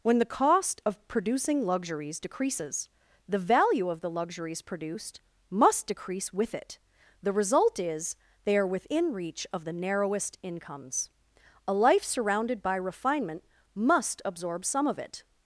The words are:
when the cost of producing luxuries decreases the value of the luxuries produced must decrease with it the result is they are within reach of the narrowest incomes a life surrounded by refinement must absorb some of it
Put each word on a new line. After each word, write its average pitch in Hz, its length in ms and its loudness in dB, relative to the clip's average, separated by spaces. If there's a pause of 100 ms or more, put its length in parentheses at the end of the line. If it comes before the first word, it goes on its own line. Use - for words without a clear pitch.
when 233 140 6
the 233 200 0
cost 330 460 4
of - 240 -2
producing 254 560 0
luxuries 165 560 -2
decreases - 720 -4 (400)
the 196 80 0
value 240 500 4
of 165 140 -4
the 180 80 -4
luxuries 170 540 -6
produced 160 580 -8 (300)
must 285 340 4
decrease - 480 -6
with 202 220 -2
it - 240 -12 (420)
the 202 100 0
result 214 480 4
is 165 360 -4 (300)
they 202 120 4
are 202 80 4
within 285 480 0
reach 175 400 -6
of 175 100 -4
the 160 100 -6
narrowest 196 680 0
incomes 147 680 -8 (560)
a 196 60 0
life 254 300 6
surrounded 220 600 -2
by 190 140 0
refinement 185 680 -2 (320)
must 262 500 2
absorb 175 400 -4
some 277 220 0
of 202 100 -2
it - 260 -12 (220)